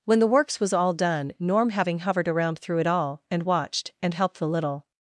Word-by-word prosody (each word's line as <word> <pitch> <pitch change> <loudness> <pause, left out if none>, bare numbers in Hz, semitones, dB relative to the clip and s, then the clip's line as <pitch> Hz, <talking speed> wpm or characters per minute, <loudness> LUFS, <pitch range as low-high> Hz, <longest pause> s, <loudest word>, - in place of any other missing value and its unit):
When 225 0 +5
the 225 - +6
works 280 +4 +3
was 205 -2 0
all 180 0 +3
done, 160 -5 -1
Norm 205 +7 +2
having 185 -5 -1
hovered 180 -1 -1
around 165 -1 0
through 170 0 -3
it 165 - +1
all, 150 -5 -1
and 175 -1 -2
watched, 170 -4 -1
and 180 -1 -1
helped 185 +1 -1
the 160 - -1
little 145 -3 -3
175 Hz, 225 wpm, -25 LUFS, 165-190 Hz, -, the